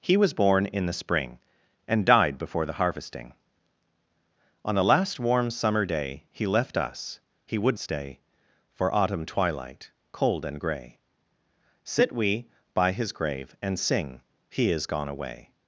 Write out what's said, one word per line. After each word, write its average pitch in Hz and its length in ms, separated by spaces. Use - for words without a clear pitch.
He 185 160
was 196 160
born 98 320
in 95 220
the 87 60
Spring, 67 440
And 110 180
died 92 320
before 82 280
the 76 80
harvesting: 76 600
On 104 100
the 98 80
last 143 360
warm 120 320
summer 107 340
day 76 460
He 107 160
left 110 280
us; - 440
he 113 120
would 110 220
stay 69 400
For - 180
autumn 95 320
twilight, 73 680
cold 90 340
and 73 140
gray. 71 400
Sit - 260
we 110 380
by 92 160
his 104 220
grave, 69 500
and 98 160
sing 73 420
He 117 220
is 78 140
gone 73 240
away. 64 420